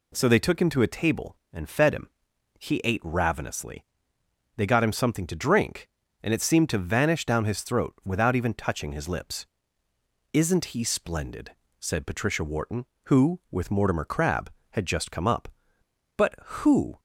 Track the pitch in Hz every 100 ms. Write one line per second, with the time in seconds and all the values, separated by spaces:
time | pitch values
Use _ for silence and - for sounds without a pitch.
0 | _ - 127 113 - 170 175 143 107 -
1 | 165 113 - - _ 85 76 - 151 -
2 | - _ _ _ _ _ - 147 117 113
3 | 80 87 82 80 64 - 60 50 _ _
4 | _ _ _ _ _ - 101 117 113 -
5 | 127 107 87 82 131 202 - - - _
6 | _ _ - 110 - 165 156 107 87 113
7 | 151 165 - 117 107 101 - 120 85 _
8 | 98 95 117 127 117 107 - - 76 73
9 | 76 87 - - - _ _ _ _ _
10 | _ _ _ 147 165 180 - 117 117 -
11 | - 82 65 58 - - _ _ - 82
12 | - - 104 - 78 76 - 117 123 _
13 | - 135 143 185 _ 90 85 101 101 82
14 | 69 - 160 65 - - _ - 87 82
15 | - - 95 113 - _ _ _ _ _
16 | _ - 208 - - - 302 262 69 -